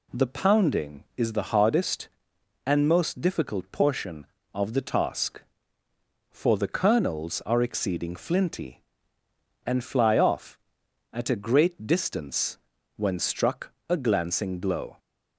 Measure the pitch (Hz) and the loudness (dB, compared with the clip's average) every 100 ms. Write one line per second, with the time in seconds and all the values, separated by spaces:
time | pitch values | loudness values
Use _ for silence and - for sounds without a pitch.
0 | _ 123 127 - 190 220 180 98 73 73 | _ 0 0 2 4 4 4 2 -4 -10
1 | - - 113 107 95 107 107 147 185 - | -16 -4 -2 -2 0 4 4 4 -2 -8
2 | - _ _ _ _ _ - 147 147 170 | -12 _ _ _ _ _ 0 2 4 2
3 | 160 - 165 180 143 101 - - 147 127 | 0 -2 -2 0 -2 -4 -6 0 0 0
4 | 98 78 73 _ _ 98 101 123 131 107 | -8 -10 -16 _ _ -4 -2 -2 -2 0
5 | 76 - - - _ _ _ _ _ _ | 0 -4 -8 -10 _ _ _ _ _ _
6 | _ _ _ - 127 104 101 - 190 240 | _ _ _ -2 0 2 0 0 2 2
7 | 156 78 82 - - 120 123 - 104 87 | 0 -4 -6 -8 -2 0 0 -2 -4 -2
8 | 85 87 - 180 180 - 67 - _ _ | -4 -8 -2 0 0 -4 -10 -12 _ _
9 | _ _ _ _ _ _ - 127 - 131 | _ _ _ _ _ _ -4 -4 0 2
10 | 113 113 175 85 - - _ _ _ _ | 4 4 4 0 -8 -20 _ _ _ _
11 | _ 117 123 110 107 135 175 - 110 180 | _ -6 -2 -2 2 4 4 -2 -2 0
12 | - 85 71 - - - _ _ _ - | 0 -6 -6 -6 -6 -8 _ _ _ -4
13 | 101 92 - - 117 - - _ - 175 | -2 0 -4 0 -2 -2 -16 _ -4 0
14 | 120 95 85 - 95 92 95 85 62 - | 2 2 0 -4 -4 -2 -2 -2 -4 -14
15 | _ _ _ | _ _ _